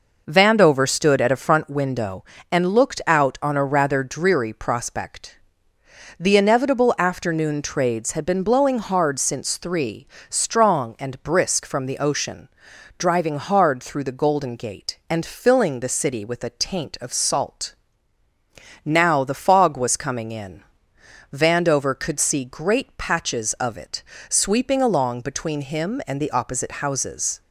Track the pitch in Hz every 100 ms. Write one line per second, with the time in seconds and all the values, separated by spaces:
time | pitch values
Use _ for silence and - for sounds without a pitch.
0 | _ _ - 156 208 220 170 135 131 -
1 | 156 139 120 131 - 156 - 143 135 123
2 | 104 95 - - - 175 180 214 277 -
3 | - 156 135 - 147 143 139 143 139 139
4 | 131 - 185 165 113 107 - 120 - -
5 | 90 - - _ _ _ _ _ _ -
6 | - - 175 202 202 240 269 247 247 -
7 | 180 180 180 160 156 147 - - 127 113
8 | 110 160 151 185 185 254 277 254 190 190
9 | 156 139 - 139 - - 175 175 120 98
10 | - - - - - 226 220 165 117 110
11 | 135 127 - 180 135 - - 147 131 131
12 | 143 143 - 90 - _ - - - _
13 | 180 175 160 147 - 196 170 127 - 147
14 | 135 127 147 147 135 120 113 92 - -
15 | _ 165 160 - 247 262 190 127 123 -
16 | 151 120 104 120 120 _ - 185 135 -
17 | 123 - - 143 127 _ - _ _ _
18 | _ _ _ _ _ - - - 151 160
19 | 175 147 131 139 - 190 175 131 123 -
20 | 139 123 113 110 98 90 _ _ _ _
21 | - - _ 139 160 170 170 147 139 131
22 | - 147 - 147 127 - 165 247 - -
23 | - 170 - 120 110 - 123 98 - -
24 | _ - - - - 220 254 269 254 160
25 | 123 123 135 - 165 147 135 156 170 262
26 | - 139 151 123 - 123 - - 143 135
27 | 98 - - - _